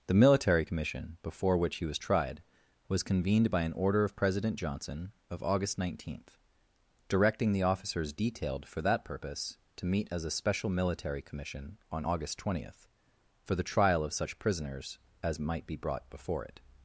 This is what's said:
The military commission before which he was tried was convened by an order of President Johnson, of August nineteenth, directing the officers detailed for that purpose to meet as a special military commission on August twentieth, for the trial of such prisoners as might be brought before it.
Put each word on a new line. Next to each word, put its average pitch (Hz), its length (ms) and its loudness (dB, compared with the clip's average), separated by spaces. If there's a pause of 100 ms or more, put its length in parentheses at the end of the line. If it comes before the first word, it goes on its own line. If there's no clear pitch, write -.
The 95 60 2
military 101 520 8
commission 78 580 -4
before 92 360 2
which 85 180 2
he 87 100 -4
was 76 120 -4
tried 73 440 0 (460)
was 95 160 0
convened 101 460 4
by 87 120 2
an 82 120 0
order 98 300 2
of 98 120 -2
President 98 400 0
Johnson, 78 560 -6 (180)
of 90 140 -8
August 95 340 0
nineteenth, - 600 -6 (720)
directing 107 420 4
the 95 120 2
officers 90 500 0
detailed 71 520 -2
for - 140 -6
that 101 240 0
purpose - 540 -10 (180)
to - 100 -8
meet 98 240 0
as 85 140 -4
a 80 60 -4
special - 400 -2
military 87 520 -2
commission 71 560 -10 (140)
on 82 140 -4
August 82 340 -2
twentieth, - 480 -4 (560)
for 98 140 -2
the 87 120 -2
trial 92 360 4
of 76 100 -4
such - 240 -6
prisoners 73 640 -4 (220)
as 80 180 -2
might 78 260 -4
be 78 120 -6
brought 71 320 -6
before 76 340 -6
it. - 160 -16 (240)